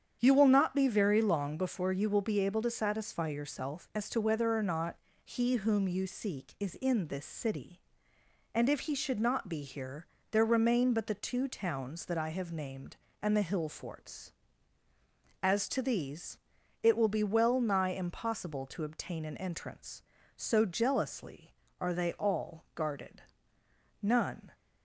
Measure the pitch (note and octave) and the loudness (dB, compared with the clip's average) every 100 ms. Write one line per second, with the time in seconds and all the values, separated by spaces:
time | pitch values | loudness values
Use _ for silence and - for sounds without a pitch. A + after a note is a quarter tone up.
0 | _ _ B3 C4+ C#4 C4 D#4 C#4 C4+ G#3 | _ _ 6 8 8 8 6 2 2 4
1 | G3+ G#3+ A3 D#3 C#3+ D#3 F#3 - F#3 F#3 | 4 4 4 2 0 -2 -4 -2 -2 0
2 | G#3 G3+ G3+ G3+ G3 G#3+ A3+ - G#3 G#3 | 2 2 2 0 2 0 -2 -2 -2 -2
3 | G#3+ - D#3+ C#3+ C#3+ - E3 D#3+ - G#3+ | -4 -4 -4 -4 -6 -6 -6 -6 -8 -8
4 | - A#3 G#3+ A3 A3+ A3+ G3+ D#3+ E3+ - | -4 -2 0 0 0 0 0 -2 -4 -8
5 | _ _ - - B3 B3 G3+ G#3 F#3+ F3+ | _ _ -12 -2 0 0 2 2 0 -2
6 | F#3+ - G#3+ C#3 - - G3 - C4 A#3+ | -4 -4 -6 -6 -10 -8 -8 -2 0 0
7 | D#3 C#3 - - A3 D#3+ - F3 _ _ | 0 -6 -8 -4 -4 -4 -8 -20 _ _
8 | _ _ _ _ _ A3+ A#3+ D4 - C#4+ | _ _ _ _ _ 0 2 2 0 -4
9 | - G#3+ A#3 C4+ E3+ D#3 C#3+ D3 C3 C#3+ | -2 0 2 0 -4 -8 -6 -8 -8 -10
10 | - _ _ A3 A3 A3+ A3+ A#3+ B3+ A3 | -14 _ _ 2 4 4 4 4 4 2
11 | G#3+ G3 - B3 C4 - F#3 C#3 C3 D#3+ | -2 -6 -2 -2 -2 -2 -4 -2 -6 -8
12 | - D#3+ D#3 E3 F3+ D#3+ C#3 C3+ C3+ - | -4 -2 -2 -4 -4 -6 -6 -10 -14 -18
13 | _ _ G#3 G#3 E3 F3+ D#3 - B2 - | _ _ 2 2 2 0 -2 -6 -10 -12
14 | - - - _ _ _ _ _ _ _ | -16 -16 -18 _ _ _ _ _ _ _
15 | _ _ _ _ F#3 G3+ - - B3+ A3 | _ _ _ _ 0 0 0 -2 0 0
16 | C#3 D#3 - - _ _ _ _ A3+ A3 | -2 -8 -12 -18 _ _ _ _ 2 4
17 | A3 G#3+ G#3 A3 A#3 B3+ A3+ G3 F#3 F#3 | 2 2 2 4 4 2 2 2 0 -2
18 | F3 - A3+ A3 D#3+ D3 C3+ - D3+ D#3+ | -4 -4 -4 -4 -6 -6 -6 -6 -6 -6
19 | - E3 D#3 D#3 C#3+ - - - - - | -6 -6 -6 -6 -6 -6 -10 -12 -16 -16
20 | _ _ _ - - G#3+ G#3+ - A#3 C4+ | _ _ _ -12 2 2 2 0 2 2
21 | C#3+ - - - D#3+ _ _ _ F3 E3+ | -2 -6 -14 -16 -20 _ _ _ -2 0
22 | F3 - G#3 E3 A#2 D#3 _ - D3+ C#3+ | -2 0 -2 0 -4 -12 _ -4 -4 -4
23 | - - - _ _ _ _ _ _ _ | -12 -16 -20 _ _ _ _ _ _ _
24 | G3+ A#3+ D#3 B2+ - - _ _ | 2 2 2 -6 -16 -20 _ _